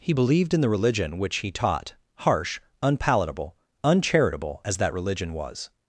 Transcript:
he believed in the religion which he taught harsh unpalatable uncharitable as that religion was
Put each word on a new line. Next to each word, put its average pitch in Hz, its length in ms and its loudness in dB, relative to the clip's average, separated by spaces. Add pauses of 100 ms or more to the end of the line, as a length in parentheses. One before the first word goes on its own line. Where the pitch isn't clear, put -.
he 170 100 0
believed 156 420 2
in 170 80 2
the 131 80 4
religion 101 500 0
which 95 200 -2
he 98 120 -6
taught - 440 -2 (200)
harsh - 460 -2 (200)
unpalatable 90 760 0 (260)
uncharitable 107 800 2
as 98 140 -4
that 92 160 0
religion 90 420 -4
was 71 380 -10 (180)